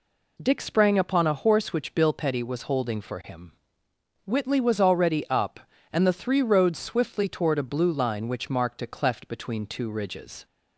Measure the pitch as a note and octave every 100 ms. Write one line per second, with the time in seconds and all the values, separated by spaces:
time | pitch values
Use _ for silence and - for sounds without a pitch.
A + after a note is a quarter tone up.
0 | _ _ _ - D#3 C#4 - - G#3 G3+
1 | F#3 F3+ D#3+ D3 A3 G#3+ - D#3+ - -
2 | D#3 D3+ C#3+ B2 A#2+ B2 - C3+ A#2+ G#2+
3 | - G2 - E2+ F2 _ _ _ _ _
4 | _ _ - C4 C4+ C#4 A#3+ G#3 F#3+ F3
5 | F3 D#3 - B2+ G2+ - _ _ _ -
6 | F#3 F3+ - C4+ A#3+ G3+ F#3 D#3+ - A#3
7 | A#3+ - G3+ - E3 D3+ B2+ D3 F3 C#3+
8 | B2 G#2 A#2 B2 - B2+ A#2+ - A#2+ -
9 | C#3+ A2+ - A#2+ - A2+ G#2+ - A2+ G#2+
10 | G2+ D#2 - - - _ _